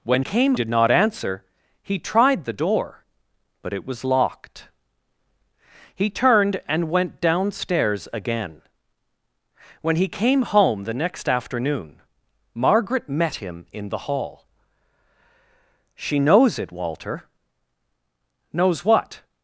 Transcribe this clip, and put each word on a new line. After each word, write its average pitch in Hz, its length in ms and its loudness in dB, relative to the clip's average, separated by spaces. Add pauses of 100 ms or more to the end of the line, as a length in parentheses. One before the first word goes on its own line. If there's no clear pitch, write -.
When 131 200 2
came 254 340 2
did 120 160 0
not 113 220 4
answer 127 520 0 (380)
he 196 180 -4
tried 233 460 2
the 101 140 -6
door, 170 440 -2 (580)
but - 120 -6
it 98 120 -6
was 127 180 -8
locked. - 680 -2 (1200)
He 208 160 -2
turned 202 580 2
and 160 220 -2
went 180 300 -2
downstairs 165 920 -2
again... 101 480 -6 (1200)
When 160 160 0
he 185 100 0
came 254 340 0
home 139 440 2
the 113 100 -4
next 156 340 -6
afternoon 123 680 -4 (580)
Margaret 190 540 0
met 151 260 -2
him 87 380 -10
in 104 160 -8
the 95 180 -6
hall. 110 400 -6 (1500)
"She - 220 -4
knows 165 420 6
it, 92 120 -6
Walter." 90 540 -8 (1300)
"Knows 175 320 0
what?" 202 360 2 (220)